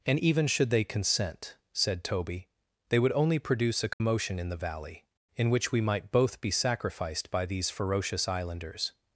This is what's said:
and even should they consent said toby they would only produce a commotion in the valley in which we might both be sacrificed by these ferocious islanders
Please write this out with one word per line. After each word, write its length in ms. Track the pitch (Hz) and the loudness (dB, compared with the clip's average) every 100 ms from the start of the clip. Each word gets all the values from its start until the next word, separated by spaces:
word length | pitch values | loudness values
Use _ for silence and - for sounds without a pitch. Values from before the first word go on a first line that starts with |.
and 140 | - 139 | 0 2
even 280 | 165 156 151 | 4 4 2
should 240 | - 131 | 2 2
they 120 | 117 | 2
consent 720 | 107 107 98 - 92 78 - - _ | 2 -2 0 0 -2 -6 -16 -18 _
said 300 | - - 90 | -2 -2 -2
toby 440 | - 95 85 90 - _ _ _ _ | -2 -2 -2 -6 -10 _ _ _ _
they 100 | 120 | 4
would 140 | 127 | 4
only 260 | 143 156 160 | 4 2 2
produce 440 | - 120 117 113 | 0 2 2 0
a 60 | 110 | -4
commotion 500 | - 113 113 - 92 | 0 0 0 -2 -4
in 100 | 87 | -4
the 80 | 85 | -4
valley 480 | 85 80 76 80 _ _ _ | -6 -6 -10 -14 _ _ _
in 140 | - 117 | -2 2
which 220 | 120 - | 2 2
we 100 | 120 | 0
might 300 | 107 104 - | 2 0 2
both 300 | 123 127 - | 2 2 0
be 100 | 104 | -4
sacrificed 800 | - 127 120 95 - 82 80 - | 0 0 -2 -4 -4 -6 -6 -4
by 140 | 92 | -4
these 240 | 92 95 90 | -2 -2 -4
ferocious 580 | - 95 98 95 92 - | -4 0 0 0 -2 -2
islanders 680 | 92 90 85 80 - - _ _ | -2 -4 -8 -10 -8 -10 _ _